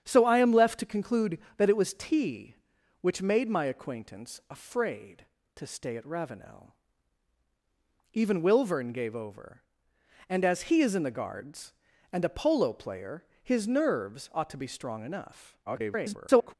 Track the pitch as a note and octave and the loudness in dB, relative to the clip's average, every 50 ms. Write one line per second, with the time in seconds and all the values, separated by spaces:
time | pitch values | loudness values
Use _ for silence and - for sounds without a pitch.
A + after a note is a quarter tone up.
0 | _ - - C4 A3+ A#3+ A#3 B3 B3 A#3+ A3+ A3+ A3+ A3+ - - - - - G#3 | _ 6 6 6 6 8 6 6 6 6 8 6 6 6 4 -6 -8 -6 -6 -6
1 | G3 - A#3+ A#3 A3 G3+ D#3+ - - - _ - G#3 G3 G#3 A3 F#3 - - - | -4 -2 -2 0 0 -2 -4 -8 -12 -20 _ 2 4 4 4 2 2 0 -2 -12
2 | - - D#4+ D#4 C4 D#3+ A#2+ G2+ G2+ - - _ _ _ _ _ _ _ _ _ | -4 -2 0 0 0 -2 -4 -8 -12 -18 -20 _ _ _ _ _ _ _ _ _
3 | - F3+ - - F#3 G3 G#3 A3+ C4 A3+ A3 E3+ D3 C3+ B2+ - - D3 B2+ A2+ | -2 -2 -2 0 -2 2 2 2 2 0 -2 0 0 -2 -4 -6 -8 -8 -8 -8
4 | G#2+ - G#2+ F#2+ A#2+ - - - _ _ C#3+ - - - - A#3+ A#3 F#3+ A#2+ G#2 | -10 -14 -14 -14 -14 -14 -16 -18 _ _ -20 -20 -18 -8 -4 -2 -2 -2 -4 -8
5 | - G2+ F2 - - _ _ _ _ _ _ - D3 - - - - C3+ A#2 A2+ | -14 -20 -20 -20 -20 _ _ _ _ _ _ -16 -14 -14 -12 -10 -8 -8 -8 -8
6 | - C#3 E3 E3+ E3 C#3+ A#2 F#2+ - - A2 - - - _ _ _ _ _ _ | -10 -8 -8 -8 -8 -8 -10 -16 -16 -20 -20 -20 -20 -20 _ _ _ _ _ _
7 | _ _ _ _ _ _ _ _ _ _ _ _ _ _ _ _ _ _ _ _ | _ _ _ _ _ _ _ _ _ _ _ _ _ _ _ _ _ _ _ _
8 | _ _ _ A3 A3+ G3 G#3 E3+ D#3+ F#3 G#3+ C4 C#4 F#3+ F3 C#3 B2 A#2+ A#2 B2+ | _ _ _ -2 0 2 0 2 4 6 6 6 4 2 -2 -4 -4 -6 -6 -4
9 | A#2+ A2 A2 A#2+ A2 G#2 G2 - - - - _ _ _ _ _ _ _ _ _ | -6 -4 -6 -8 -10 -10 -12 -16 -20 -20 -20 _ _ _ _ _ _ _ _ _
10 | _ _ _ - - _ F#3 F#3 F#3 F3+ F3+ F3 - - E4 D#4+ D4 A#3 F#3+ F#3+ | _ _ _ -20 -10 _ -2 0 2 2 0 0 0 2 4 4 4 4 2 0
11 | D3+ C3 A2+ C3 G#2+ F#2+ - G2 G2+ C#3+ - - - - _ _ _ _ _ _ | -2 -2 -4 -4 -6 -6 -8 -10 -12 -14 -16 -18 -20 -20 _ _ _ _ _ _
12 | _ _ - F3+ E3+ - - - - D4+ D#4+ C4+ E3+ A#2+ G#2 - - A#2 G2 F#2 | _ _ -4 -2 -2 -2 -2 0 2 2 4 4 2 0 0 -6 -10 -10 -10 -8
13 | F#2+ F#2+ C#3 F3 _ _ _ _ _ - B3+ A#3 G3 A3 B3 C#4+ D#4+ C#4+ F#3 A#2+ | -10 -10 -12 -12 _ _ _ _ _ 0 0 0 0 0 0 2 2 2 0 0
14 | G2 G2+ G#2+ C3+ - - - D#3+ D#3 - - C#3 C#3 B2 - - - B2+ A2 A2 | -4 -6 -10 -14 -18 -6 -4 -4 -4 -4 -8 -12 -10 -10 -10 -10 -8 -8 -8 -8
15 | A2 B2+ F#3 F#3 - - - - - - _ _ _ - - - - G#2+ - A3 | -8 -10 -10 -10 -12 -14 -20 -20 -20 -20 _ _ _ -8 -6 -4 -4 -4 -2 -4
16 | D3+ - - - - - C4+ A#3 - - - | -4 -6 -8 -10 2 6 6 6 6 4 -20